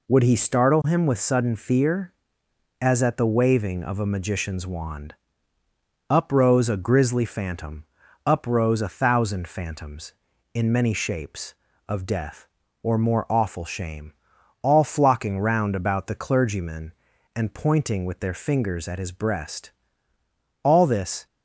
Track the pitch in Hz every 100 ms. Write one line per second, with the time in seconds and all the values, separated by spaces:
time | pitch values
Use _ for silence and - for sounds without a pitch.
0 | - 131 123 117 - 127 131 156 147 175
1 | 165 120 - 127 120 110 - 127 143 185
2 | 180 _ _ _ _ _ _ _ 127 123
3 | 123 117 113 110 127 127 104 90 87 98
4 | 101 101 90 98 - 92 92 87 80 73
5 | 76 - _ _ _ _ _ _ _ _
6 | _ 151 - 139 127 127 120 101 90 131
7 | 127 123 117 - 95 87 78 76 - _
8 | _ _ - - 120 120 113 113 101 -
9 | 127 120 110 98 87 - 82 78 76 76
10 | - _ _ _ _ 120 113 120 120 104
11 | - 87 71 - - _ _ _ - 87
12 | 92 95 73 - _ _ _ _ 113 113
13 | 113 113 - 113 104 - 85 - 85 76
14 | 76 _ _ _ _ _ 131 151 147 -
15 | 139 123 110 95 107 113 104 98 95 98
16 | - 101 - 131 123 98 85 80 80 _
17 | _ _ _ - 110 - 151 156 139 101
18 | 90 90 95 87 - 143 101 87 85 90
19 | 92 90 110 92 69 - - _ _ _
20 | _ _ _ _ _ _ 135 165 170 107
21 | 92 - - _